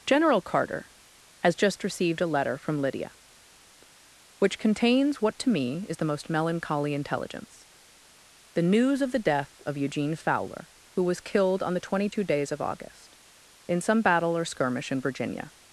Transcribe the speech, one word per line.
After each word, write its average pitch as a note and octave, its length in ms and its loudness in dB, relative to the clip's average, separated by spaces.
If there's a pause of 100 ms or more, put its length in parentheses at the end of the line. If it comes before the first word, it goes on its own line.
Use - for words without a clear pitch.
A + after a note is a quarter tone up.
General C#4+ 360 4
Carter - 500 -2 (480)
has F3 160 4
just - 280 0
received E3+ 380 -2
a E3+ 60 0
letter C3+ 300 0
from D3+ 220 -4
Lydia, C3+ 320 -4 (1300)
which G3+ 200 2
contains B3 640 2
what G#3+ 180 0
to - 100 0
me D#3 380 0
is E3 100 -6
the E3 80 -2
most D3 240 -4
melancholy D#3 640 0
intelligence - 720 -8 (880)
the E3+ 80 0
news A#3+ 400 4
of C4 120 -2
the C4 60 0
death C#3+ 460 -2
of C#3+ 120 -4
Eugene C#3+ 360 -2
Fowler, B2+ 540 -4 (220)
who F#3 140 -2
was F3+ 180 0
killed F#3+ 420 2
on F3+ 100 -2
the F3+ 60 -2
twenty G3 300 -2
two G#3 160 -4
days D3 280 -2
of D3 100 -6
August, - 560 -8 (500)
in F3 140 0
some A3+ 200 2
battle E3+ 360 2
or E3 80 -2
skirmish B2+ 460 -4
in C3+ 100 -2
Virginia. B2 500 -6 (220)